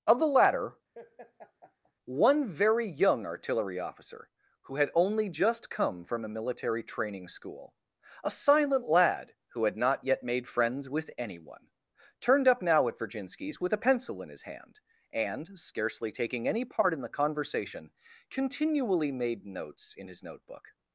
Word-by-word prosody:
Of 230 - +8
the 315 - +3
latter, 275 -3 +4 1.3
one 285 -3 +4
very 220 +7 +2
young 160 - +2
artillery 90 +2 -3
officer - - -10 0.3
who 135 - -10
had 145 -1 +3
only 205 +5 +3
just 225 +8 0
come 90 -1 -2
from 115 +2 -4
a - - -7
military 115 +1 -3
training 100 -5 -6
school, - - -10 0.5
a - - 0
silent 285 -3 +4
lad 175 +2 +4
who 115 -2 -2
had 105 - 0
not 130 +4 +1
yet 135 0 +1
made 125 0 -2
friends 125 +3 -1
with 155 +3 -4
anyone, 90 -9 -10 0.5
turned 265 +1 +4
up 250 -5 +6
now 160 -7 +5
at 115 - -4
Virginsky's 115 - -8
with 180 +3 -2
a 215 - 0
pencil 260 0 +2
in - - -13
his - - -12
hand, 430 - -15 0.3
and, 200 - -4
scarcely 110 -5 -3
taking 120 +1 -3
any 235 +3 0
part 185 -7 +1
in 135 - -8
the - - -6
conversation, 150 0 -3 0.4
continually 265 - 0
made 120 -4 -3
notes 425 - -9
in - - -13
his - - -10
notebook. - - -15
155 Hz, 155 wpm, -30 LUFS, -, 1.3 s, Of